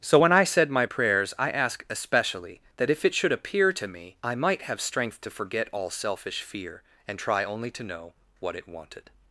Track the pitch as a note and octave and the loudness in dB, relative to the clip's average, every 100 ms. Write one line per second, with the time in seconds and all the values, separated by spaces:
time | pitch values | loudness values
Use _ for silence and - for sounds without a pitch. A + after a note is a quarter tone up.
0 | - D3+ E3 F#3 F3+ - D#3 C3 A#2+ - | 8 8 8 6 6 4 4 2 0 2
1 | A2+ G2 G2 - C3+ C#3 B2 - - A2 | 4 4 2 -2 -4 0 -2 -4 -10 -10
2 | - B2 A2+ F#2+ F2 F2+ _ - B2+ D3+ | 2 2 2 -6 -12 -16 _ -2 0 2
3 | F#3 - - C3 - G3+ F#3+ F#3 G2 F2+ | 2 2 0 0 -2 2 2 0 -8 -10
4 | F2 _ A#2+ A#2+ E3 F#3+ - A2 - C#3+ | -16 _ -6 0 0 0 -4 -6 -4 -2
5 | A#2 - G#2+ - G2 A2 A2+ G2+ F#2 - | -4 -6 -14 -10 -4 -4 -4 -4 -6 -4
6 | G#2+ F#2+ F#2+ - - G#2+ F2+ - _ _ | -4 -4 -6 -8 -8 -10 -10 -14 _ _
7 | - G2+ - G2+ G2+ A2 A#2 - A2 E2+ | -12 -6 0 0 0 -4 -8 -8 -10 -10
8 | E2+ _ _ _ F2+ F2 - E2+ D#2 - | -12 _ _ _ -6 -6 -10 -16 -14 -18
9 | - _ _ | -20 _ _